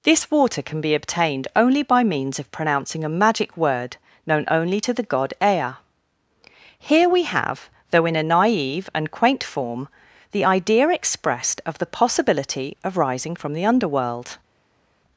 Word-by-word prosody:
This 320 0 +4
water 265 - +2
can 155 +5 -7
be 155 -1 +1
obtained 150 -3 -1
only 255 +6 +4
by 250 -2 +4
means 135 - -2
of 145 - -11
pronouncing 155 +1 -3
a 155 - -4
magic 215 +6 +1
word 135 -7 -2 0.3
known 155 -2 +1
only 170 +6 +1
to 245 +3 -1
the 245 - -3
god 135 - -2
Ea. 200 -1 +2 1.1
Here 330 +4 +4
we 360 0 +3
have, - - -3 0.2
though 170 -1 +5
in 165 -1 0
a 155 - +1
naive 170 - +1
and 155 0 -3
quaint 250 +3 +2
form, 130 0 -7 0.4
the 200 - 0
idea 210 - +4
expressed 350 - -1
of - - -8
the - - -2
possibility 145 - -1
of 190 +1 -5
rising 145 +1 -2
from 150 -3 -8
the 170 +6 -4
underworld. 140 - -1
165 Hz, 160 wpm, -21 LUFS, 145-225 Hz, 1.1 s, though